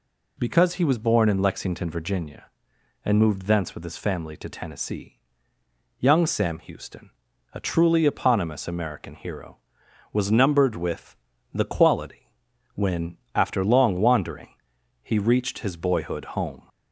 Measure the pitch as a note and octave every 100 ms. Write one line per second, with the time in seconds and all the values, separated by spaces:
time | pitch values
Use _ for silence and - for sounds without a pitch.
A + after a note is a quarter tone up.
0 | _ _ _ _ A#2+ - F3 - E3 A#2+
1 | A2+ A#2 G#2+ G2 G2 - F#2 F2 E2+ E2
2 | E2 F#2+ D#2 C#2+ - _ _ _ _ _
3 | - G#2+ A2 G2 F#2 G#2+ F2+ - E2+ -
4 | G#2+ F2+ D#2 D2+ E2+ - D#2+ D#2 - F2
5 | - _ _ _ _ _ _ _ _ _
6 | B2+ D#3+ E3 - F2+ D#2+ - - - D#2+
7 | - _ _ _ _ - - - E3+ E3
8 | D3+ - C3 A2+ E2 D2 - F2 D#2+ D2
9 | - D2+ F2+ D2+ D#2 - _ _ _ _
10 | _ G#2+ G2 A2 C3+ C#3+ C3+ F#2+ F2 E2
11 | - _ _ _ _ - G#2+ - E3 G#2
12 | D2+ - _ _ _ _ _ - G2+ F2
13 | E2+ - _ G#2+ F#2+ G2 G2 B2 A#2+ F2+
14 | A2+ A#2 F2 D2+ - _ _ _ _ _
15 | - G#2+ G2+ B2+ B2 - G#2 E2+ F2+ F2
16 | D#2 D2+ - - E2 C#2 _ _ _